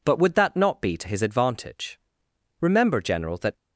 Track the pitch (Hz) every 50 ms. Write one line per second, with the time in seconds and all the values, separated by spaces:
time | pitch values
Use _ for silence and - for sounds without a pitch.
0 | _ 151 139 151 175 185 170 214 202 180 - 185 196 196 - _ - 95 85 82
1 | - 87 104 95 110 104 107 123 123 127 120 - - - - - - - - _
2 | _ _ _ _ _ _ _ _ _ _ _ _ 165 170 190 220 247 226 151 107
3 | 87 - 92 82 82 80 85 90 - 107 - _ _ _ _